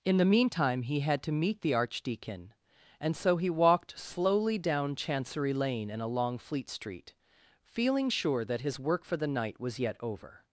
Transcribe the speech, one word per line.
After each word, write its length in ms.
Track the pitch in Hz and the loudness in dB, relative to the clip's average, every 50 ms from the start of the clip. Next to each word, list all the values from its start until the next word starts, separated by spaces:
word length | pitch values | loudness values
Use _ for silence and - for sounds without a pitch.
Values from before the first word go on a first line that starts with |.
| _ | _
In 140 | 185 190 | 4 4
the 80 | 185 180 | 6 6
meantime 560 | 190 202 233 254 240 - 175 151 131 127 127 | 6 6 6 4 4 2 2 2 2 2 0
he 200 | 120 123 147 143 | -2 -2 -2 0
had 200 | 139 156 147 139 - | 2 2 0 0 0
to 80 | 156 | -2
meet 300 | 151 151 165 196 214 - | 0 2 0 0 -2 -2
the 140 | - 160 127 | 0 0 2
archdeacon, 800 | 117 120 123 - - _ 131 117 107 - 113 101 90 87 104 - _ _ _ _ _ - - - _ | 2 0 0 -4 -8 _ -6 -6 -6 -6 -10 -10 -10 -12 -16 -20 _ _ _ _ _ -20 -20 -14 _
and 160 | 147 160 165 | -4 -2 -2
so 220 | - - 190 180 | 0 2 2 2
he 120 | 165 180 180 | 2 0 -2
walked 500 | 165 160 170 165 175 175 - - - - | 2 6 6 6 6 6 2 -10 -16 -14
slowly 580 | - - - 175 175 190 196 208 214 220 220 | -14 -10 -4 0 0 2 2 2 2 0 -2
down 380 | 202 160 170 147 143 143 143 143 | 0 0 0 0 0 0 -2 -4
Chancery 580 | - - - 147 135 131 - - 156 143 139 135 | -4 -4 -2 -2 -2 -4 -4 -4 -2 0 0 0
Lane 380 | 135 135 135 127 113 107 104 | 0 0 -2 -2 -4 -4 -4
and 100 | 107 113 | -4 -4
along 380 | 113 113 123 123 120 123 123 117 | -4 -2 0 0 0 0 -2 -6
Fleet 300 | - - 151 139 127 - | -8 -6 -6 -6 -6 -8
Street, 440 | - - - 113 92 - _ - _ _ _ _ _ _ _ _ _ _ _ | -12 -10 -10 -10 -10 -10 _ -20 _ _ _ _ _ _ _ _ _ _ _
feeling 460 | _ _ 226 233 254 269 269 269 | _ _ 0 0 2 2 2 0
sure 380 | 262 - - - 160 135 120 113 | 0 -2 0 0 0 0 0 0
that 160 | 101 120 117 | -2 -4 -2
his 180 | 127 147 131 - | -2 -4 -4 -2
work 240 | 131 151 175 175 - | -2 -2 -2 -2 -2
for 140 | - 180 | -6 -4
the 100 | 151 156 | -2 -2
night 320 | 147 139 127 113 107 - - | -2 0 -2 -2 -4 -6 -6
was 180 | 120 127 110 | -6 -6 -2
yet 200 | - 123 110 104 - | -2 -2 -2 -2 -4
over. 460 | 120 117 104 - - 65 - - _ _ | -6 -6 -6 -8 -12 -18 -20 -20 _ _